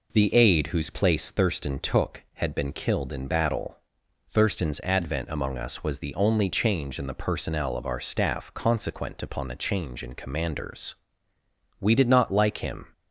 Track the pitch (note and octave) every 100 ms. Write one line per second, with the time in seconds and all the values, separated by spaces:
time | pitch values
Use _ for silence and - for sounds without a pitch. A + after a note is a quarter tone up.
0 | _ A2 G#2 A#2+ A#2 E2 C#2+ E2+ D#2 -
1 | F#2+ E2 - - F2+ - D2+ C2+ - A#2
2 | D#2+ - _ - E2 D2 C#2 - - F#2+
3 | C2+ C#2+ C2+ D#2+ D#2 A#1+ G1+ - _ _
4 | _ _ _ G#2+ A2 - D#2+ C#2+ - F#2+
5 | D2+ C#2 A#1 D#2 C2+ B1+ A#1 - D#2 C#2+
6 | D2 D2 G#2 A2 G2 - A2+ F2+ C#2 C#2
7 | C2+ C2 - E2 - D#2 C2+ B1 C2 B1
8 | - - G2+ - - - A#2 A2+ - -
9 | - - - - C2 B1 - G2 D2 A#1+
10 | A#1+ B1 - D2+ E2 C#2+ - - - -
11 | _ _ _ _ _ _ _ _ G2+ A2+
12 | A#2+ B2+ - G2 G#2+ - C#2 G#1 - _
13 | _